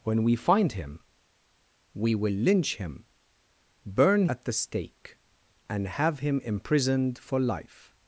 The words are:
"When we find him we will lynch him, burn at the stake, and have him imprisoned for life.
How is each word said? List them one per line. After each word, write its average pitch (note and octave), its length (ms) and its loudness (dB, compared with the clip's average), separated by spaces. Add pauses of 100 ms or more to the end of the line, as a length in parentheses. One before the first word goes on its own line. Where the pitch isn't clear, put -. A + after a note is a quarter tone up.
"When A2 200 0
we A#2 120 4
find G3 380 2
him D2+ 280 -10 (920)
we A2 220 0
will G#2 180 0
lynch D#3 440 2
him, D#2 280 -8 (800)
burn E3+ 440 4
at B2+ 160 -6
the A#2+ 80 -4
stake, - 640 -8 (520)
and G2+ 180 -2
have D3 340 -2
him C#3+ 240 0
imprisoned C3 720 0
for - 200 -4
life. - 560 -4 (120)